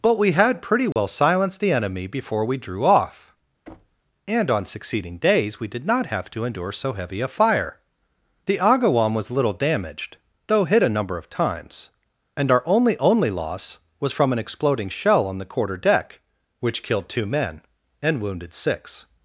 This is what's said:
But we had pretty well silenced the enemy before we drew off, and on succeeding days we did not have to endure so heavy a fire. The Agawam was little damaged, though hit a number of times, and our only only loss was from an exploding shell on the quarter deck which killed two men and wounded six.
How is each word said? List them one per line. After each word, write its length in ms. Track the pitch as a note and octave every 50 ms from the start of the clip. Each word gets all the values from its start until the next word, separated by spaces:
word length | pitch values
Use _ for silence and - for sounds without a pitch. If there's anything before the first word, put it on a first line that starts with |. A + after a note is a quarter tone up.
But 160 | - A3+ A#3
we 140 | G3 G#3 G3
had 320 | D3+ E3 G#3 B3 B3 - -
pretty 240 | - G#3 A#3+ C4
well 200 | - - A2+ G2+
silenced 520 | F#2+ - - C#3+ D#3 F3+ F#3 G3 F#3 F#3 -
the 120 | G#3+ G3
enemy 360 | D#3 B2 A2 G2 F#2 F#2 F#2
before 360 | - - C3+ - - A2+ G#2+ A2
we 140 | A#2 C3+
drew 260 | C3 - F#2 F#2 G2 B2
off, 500 | F3 G3+ C#3+ F#2 - - - - _ _ _ _ _ _ _ _ - - - _ _ _ _ _ _ _ _ _
and 240 | - G#3+ A#3 G3+ C#3
on 140 | A#2 G#2 F#2+
succeeding 520 | - - G#2 - - - G#2+ F#2 F2 F2
days 420 | F2 - E3+ G#3 F3 G#2+ G#2 G#2 -
we 80 | A#2
did 180 | G#2 - A#2+ C3+
not 220 | F#3 A#3 C4 A3
have 220 | - A2 F#2 F2+ -
to 140 | - A2+ A2+
endure 280 | B2 A2 F#2+ F2 G2 G2
so 200 | - - C3+ A#2+
heavy 280 | F#2+ F2+ F2 F#2+ G2+
a 60 | B2+
fire. 520 | C3 - - G#3+ A3+ G3+ A#2+ F2 D2 - _ _ _ _ _ _ _ _ _ _ _ _ _ _
The 100 | - G3+
Agawam 580 | - F3+ G#3 C4 C4 B3 G3 C3 A#2 A2 A2 A2
was 160 | A2 G#2 -
little 220 | B2 C#3 B2+ A2 F#2+
damaged, 640 | F2+ C#3 D3+ D#3+ A#2 F2 D#2+ E2 - - - - _ _ _ _ _ _
though 180 | - G#3+ G#3+ F#3
hit 180 | C#3 F#3+ A#3 G3+
a 60 | B2+
number 280 | G#2 G#2+ G2+ F2+ F2+
of 120 | E2+ - _
times, 600 | - - E3+ B2+ F2 D#2+ D2+ - - - - - _ _ _ _ _ _ _ _ _
and 160 | - C#3 B2+
our 120 | B2+ B2 -
only 320 | E3 F#3+ A#3 B3 A#3+ E3+ -
only 320 | C3+ E3+ A3+ A#3 E3+ A2
loss 480 | F#2+ F2 D#2+ D#2 F2 F#2+ - - - _ _ _ _ _
was 120 | C#3+ C3+ -
from 200 | - D3 C3 B2
an 60 | A#2
exploding 500 | G#2+ - - _ - C#3+ C#3 A2 G2+ F#2+
shell 360 | - - - G#3 G#3+ D3+ G2+
on 100 | F#2+ F#2+
the 80 | F#2+ F#2+
quarter 320 | - - C3+ A2 F#2 F#2+
deck 420 | F2+ - F#3+ G3 A2 - _ - _ _ _ _ _ _ _ _ _
which 240 | - A#2 - - -
killed 240 | - A#2 G2+ F2+
two 180 | - - A#2+ G#2+
men 360 | G2 B2+ D3+ C3 F2 D#2 - _ _ _ _ _ _ _ _
and 200 | - D#3 D#3+ B2
wounded 320 | G#2 G2+ F#2+ F2 F2 E2 -
six. 520 | - - D3+ A2 - - - - - - _ _ _